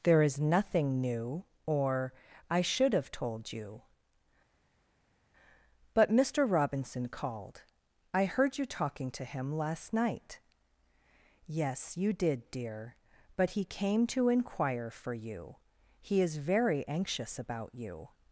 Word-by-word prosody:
There 165 -3 +8
is 145 -2 +2
nothing 155 -4 +3
new, 125 - -3 0.2
or 135 -4 +1 0.4
I 175 +2 +4
should 260 +9 +4
have 135 - +1
told 115 -2 -6
you." 110 -1 -10 2.1
"But - - +7
Mister 270 +4 +5
Robinson 140 - 0
called 115 -7 -8 0.5
I 190 +1 +4
heard 265 +8 +2
you 275 - 0
talking 140 - -4
to 130 - -7
him 135 +3 -5
last 160 +7 -4
night." 230 -2 -1 1.1
"Yes, 155 -2 -3
you 205 +4 +1
did, 160 - -1
dear. 115 -2 -8 0.4
But 185 -1 +3
he 200 - +1
came 205 +6 +1
to 250 -1 +3
inquire 135 - +1
for 125 0 -7
you. 110 -6 -11 0.4
He 195 -2 +1
is 165 -4 +1
very 165 - +2
anxious 145 - -3
about 115 -2 -8
you." 115 -3 -11
150 Hz, 130 wpm, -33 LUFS, 125-190 Hz, 2.1 s, There